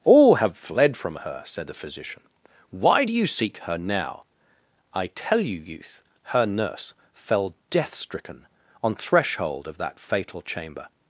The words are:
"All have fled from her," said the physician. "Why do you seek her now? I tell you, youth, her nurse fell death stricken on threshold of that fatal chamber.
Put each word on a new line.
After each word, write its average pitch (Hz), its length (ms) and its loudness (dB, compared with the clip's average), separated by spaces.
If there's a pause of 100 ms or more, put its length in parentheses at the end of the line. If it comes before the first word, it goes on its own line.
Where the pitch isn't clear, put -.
"All 254 320 10
have 107 220 0
fled 131 400 2
from 80 220 -8
her," 67 280 -10
said 78 240 -10
the 73 60 -12
physician. - 480 -14 (480)
"Why 101 360 2
do 226 100 -2
you 233 140 0
seek - 320 -4
her 85 180 -6
now? 87 460 -4 (720)
I 92 140 -4
tell - 320 -2
you, 113 180 -4
youth, 80 440 -16 (280)
her 120 160 2
nurse 101 480 -4 (200)
fell 98 400 -2 (160)
death - 260 -2
stricken - 520 -12 (360)
on 110 120 0
threshold 78 720 -2
of 78 100 -14
that 82 220 -8
fatal 92 420 -4
chamber. 78 460 -12 (220)